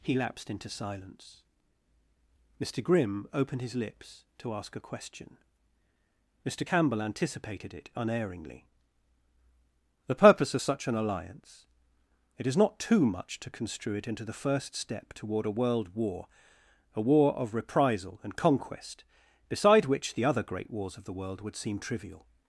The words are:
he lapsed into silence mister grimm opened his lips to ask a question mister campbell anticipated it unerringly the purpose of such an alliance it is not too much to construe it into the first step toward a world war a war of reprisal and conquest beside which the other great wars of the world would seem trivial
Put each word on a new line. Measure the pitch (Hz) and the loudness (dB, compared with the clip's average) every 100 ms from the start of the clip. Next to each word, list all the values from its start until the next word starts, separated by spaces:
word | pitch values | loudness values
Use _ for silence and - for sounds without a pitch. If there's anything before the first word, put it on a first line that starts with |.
he | - | 0
lapsed | 131 120 - - | -2 -2 -6 -10
into | 104 104 | -10 -10
silence | - 101 98 95 - - - _ _ _ _ _ _ _ _ _ _ _ _ | -8 -8 -8 -12 -20 -20 -20 _ _ _ _ _ _ _ _ _ _ _ _
mister | - - | -6 -4
grimm | 117 180 110 101 110 | 2 4 4 -2 -4
opened | 147 135 131 | -2 -2 -2
his | 123 120 | -4 -4
lips | 107 _ - - _ - | -6 _ -20 -20 _ -12
to | 120 | -8
ask | 104 - | -8 -8
a | 123 - | -14 -12
question | 120 - - - 127 _ _ _ _ _ _ _ _ _ _ 143 | -14 -14 -18 -20 -20 _ _ _ _ _ _ _ _ _ _ -10
mister | - | -6
campbell | 143 180 156 110 | 0 2 2 0
anticipated | 107 - 160 - - 95 101 | -4 -4 -4 -4 -10 -10 -12
it | 80 - - | -14 -12 -6
unerringly | 113 117 104 90 76 62 _ _ _ _ _ _ _ _ _ _ _ _ _ _ - | -2 -2 -4 -8 -14 -16 _ _ _ _ _ _ _ _ _ _ _ _ _ _ -6
the | 127 | 10
purpose | 202 196 143 | 10 10 2
of | 127 | 0
such | - 135 - | -2 -2 -2
an | |
alliance | 113 107 92 87 - - - _ _ _ _ _ _ _ - | 0 0 -2 -6 -16 -20 -20 _ _ _ _ _ _ _ -6
it | |
is | 123 143 | 0 4
not | 208 - | 2 2
too | - 226 | 2 4
much | 127 90 - - | 4 2 -10 -12
to | - | -12
construe | - 110 - 117 | -8 -8 -6 -6
it | 104 117 | -4 -4
into | 110 | -8
the | 110 | -8
first | - 139 139 - | -6 -2 -2 -2
step | - - 110 - | -10 -8 -10 -10
toward | - 107 107 | -12 -4 -2
a | 107 104 | -2 0
world | 123 117 98 | 0 0 -2
war | 101 110 87 - _ _ _ _ _ _ | -2 -2 -4 -12 _ _ _ _ _ _
a | - | -2
war | 110 151 143 | 4 6 6
of | - 120 | 2 -4
reprisal | 113 - 160 139 104 92 - | -4 0 2 4 2 -6 -12
and | 104 | -12
conquest | - 170 135 - - - - _ _ _ _ _ | 0 4 4 0 -14 -14 -18 _ _ _ _ _
beside | - 208 220 | 4 8 8
which | 131 135 - | 6 0 -2
the | - | 0
other | 127 123 | 2 2
great | 98 92 - | -2 -8 -6
wars | 110 95 - | -6 -8 -10
of | |
the | 98 | -10
world | 92 95 95 | -8 -8 -8
would | 104 | -10
seem | - 113 101 | -8 -6 -6
trivial | - 113 101 92 _ _ | -4 -6 -8 -16 _ _